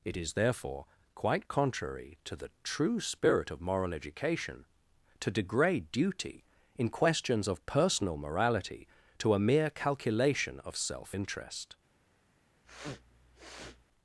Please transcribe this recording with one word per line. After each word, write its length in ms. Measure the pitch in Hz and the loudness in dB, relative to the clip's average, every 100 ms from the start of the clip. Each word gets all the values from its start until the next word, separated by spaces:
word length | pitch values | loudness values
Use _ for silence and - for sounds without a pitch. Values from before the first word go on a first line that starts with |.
It 140 | - 90 | -4 -4
is 160 | 82 | -4
therefore 520 | - 113 120 - 69 - _ _ | 2 2 0 -6 -10 -12 _ _
quite 320 | - 107 165 - | -2 0 0 0
contrary 680 | - 139 - 71 65 65 - | 0 2 0 -6 -8 -12 -16
to 100 | - | -12
the 140 | 71 - _ | -12 -12 _
true 360 | - - 165 233 | -8 -2 0 0
spirit 520 | - - - - - | -4 2 4 4 0
of 100 | 67 | -6
moral 320 | 87 95 92 | -2 0 0
education 720 | 80 73 - 147 165 - 62 - _ _ _ _ _ | -4 -8 -4 -2 -2 -6 -10 -18 _ _ _ _ _
to 100 | - | -2
degrade 640 | 101 92 110 170 160 80 | -2 0 2 2 2 -2
duty 520 | 117 190 - - - _ _ _ - | 0 0 -2 -10 -10 _ _ _ -2
in 120 | 113 | -2
questions 580 | - 165 160 - 113 98 | 4 4 4 2 0 0
of 160 | 92 | -4
personal 520 | - 139 185 - 98 76 | 0 2 4 2 0 -2
morality 680 | 73 82 117 110 - 58 - - _ _ | -4 2 2 2 -2 -12 -16 -20 _ _
to 160 | 113 | 4
a 40 | 101 | 6
mere 300 | 104 147 156 | 6 4 2
calculation 920 | - 143 139 123 107 139 131 - 67 | 0 -2 0 0 2 2 2 -2 -6
of 140 | - | -8
self 400 | - - 65 - | -4 -4 -6 -6
interest. 640 | 98 98 - - - - - _ _ _ _ _ _ _ _ - - 151 - _ _ _ - - - - - _ _ | -4 -4 -6 -8 -12 -12 -18 _ _ _ _ _ _ _ _ -20 -12 -10 -12 _ _ _ -20 -18 -14 -16 -18 _ _